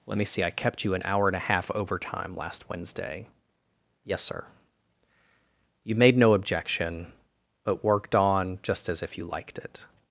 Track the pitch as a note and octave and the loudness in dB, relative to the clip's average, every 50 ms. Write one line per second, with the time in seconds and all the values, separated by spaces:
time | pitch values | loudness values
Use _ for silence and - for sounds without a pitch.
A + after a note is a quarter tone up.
0 | _ - G#2 G#2 G#2 - - - F2+ F2 - - - - - - - G#2 F#2 F#2 | _ -4 -2 0 0 0 0 0 0 -2 -2 -2 -2 -2 -2 -2 -2 -2 -2 -2
1 | F2+ F#2+ G2 G2+ G2+ G2 F#2+ F2+ - - G#2 F2+ F2+ - - G#2+ G2+ - G2 F2 | -2 0 0 2 2 2 2 0 0 0 0 0 0 -2 -4 -4 -2 -4 -4 -6
2 | - - - - - F2 F2+ E2 D2+ F2 - - - - F2+ F2+ - - - - | -6 -8 -8 -8 -8 -8 -8 -10 -10 -8 -8 -10 -10 -10 -10 -8 -8 -8 -8 -8
3 | F#2 - D#2 F2+ A2+ - _ _ _ _ _ _ _ _ _ _ _ _ _ _ | -8 -8 -8 -10 -12 -16 _ _ _ _ _ _ _ _ _ _ _ _ _ _
4 | _ G2+ F#2+ - - - - - - - - _ _ _ _ _ _ _ _ _ | _ -4 -2 -2 -2 -4 -4 -8 -10 -14 -20 _ _ _ _ _ _ _ _ _
5 | _ _ _ _ _ _ _ _ _ _ _ _ _ _ _ _ _ A2 A2 A2+ | _ _ _ _ _ _ _ _ _ _ _ _ _ _ _ _ _ -2 4 8
6 | B2 C3 B2 B2+ A#2+ A2+ G#2+ G2 F#2+ - F2+ E2 - - - - E2+ E2+ E2+ E2 | 8 8 8 8 8 8 6 4 2 -2 -4 -4 -2 -4 -4 -4 -4 -6 -6 -8
7 | E2+ - - _ _ _ _ _ _ _ _ _ _ G#2+ F#2+ - - G#2+ G#2 G2+ | -12 -14 -18 _ _ _ _ _ _ _ _ _ _ -4 -4 0 2 2 2 2
8 | - - - G#2 G2 G2 G2 F#2+ F#2 F#2 F#2 F#2 - - F#2 - - - E2+ D#2+ | 0 2 4 4 4 4 4 2 0 -4 -6 -6 -4 -4 -4 -2 -2 -4 -4 -4
9 | E2+ - - - F2 E2+ E2 D#2+ - - - - - - - - - - _ _ | -6 -8 -8 -10 -10 -8 -8 -8 -10 -10 -14 -14 -14 -12 -18 -18 -20 -20 _ _
10 | _ _ | _ _